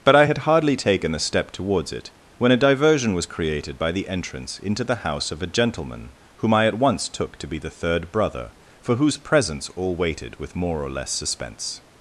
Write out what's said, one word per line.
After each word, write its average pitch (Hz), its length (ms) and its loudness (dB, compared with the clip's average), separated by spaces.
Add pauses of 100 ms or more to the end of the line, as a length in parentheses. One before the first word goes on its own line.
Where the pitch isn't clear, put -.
But 135 120 8
I 147 100 8
had 143 160 2
hardly 151 380 4
taken 90 360 2
a 78 60 -4
step - 320 -2
towards 90 420 -2
it 58 180 -10 (260)
when 123 160 4
a 123 40 6
diversion 135 580 4
was 85 120 -2
created 76 540 -4
by 82 120 0
the 95 160 -4
entrance 82 520 -8
into 104 240 -2
the 120 180 -2
house 73 300 -4
of 80 100 -8
a 90 120 -6
gentleman 67 600 -4 (240)
whom 110 160 2
I 110 140 4
at 104 100 0
once 117 320 0
took - 280 -8
to 78 100 -10
be 71 100 -6
the 78 140 -8
third 85 400 -2
brother 64 420 -4 (280)
for 120 160 0
whose 143 200 2
presence 101 520 -2
all 92 260 -4
waited 78 420 -4
with 71 180 -12
more 85 280 -2
or 67 80 -6
less 67 200 -8
suspense. - 720 -8 (200)